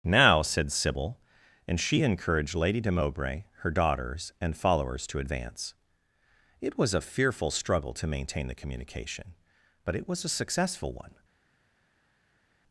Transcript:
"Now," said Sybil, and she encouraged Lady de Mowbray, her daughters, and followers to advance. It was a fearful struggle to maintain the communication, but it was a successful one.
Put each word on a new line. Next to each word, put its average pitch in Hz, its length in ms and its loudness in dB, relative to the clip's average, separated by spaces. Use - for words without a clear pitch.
"Now," 95 380 8
said 73 300 0
Sybil, 71 480 -2
and 175 120 0
she - 220 2
encouraged 85 540 2
Lady 92 260 2
de 110 100 0
Mowbray, 73 540 -2
her 87 120 -2
daughters, 73 720 0
and 82 160 -2
followers 69 500 2
to 73 120 -4
advance. 67 540 -6
It - 180 -6
was 123 160 2
a 82 80 2
fearful 123 500 -2
struggle 73 420 -2
to - 140 -4
maintain 67 400 -4
the 62 80 -8
communication, 64 800 -10
but 175 100 -2
it - 120 -4
was 180 180 -6
a 170 40 -4
successful - 640 -2
one. - 260 -16